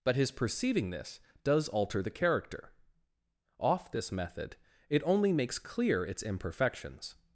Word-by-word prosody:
But 125 - +3
his 135 -1 +3
perceiving 135 - 0
this 90 - -9 0.2
does 150 +2 +3
alter 100 -1 0
the - - -5
character - - 0 0.9
off - - +1
this - - -4
method; 90 -2 -6 0.3
it 150 0 +3
only 195 +4 +5
makes 130 -8 +1
clear 235 - +1
its 95 +1 -5
imperfections. 95 -6 -3
125 Hz, 140 wpm, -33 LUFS, 95-150 Hz, 0.9 s, only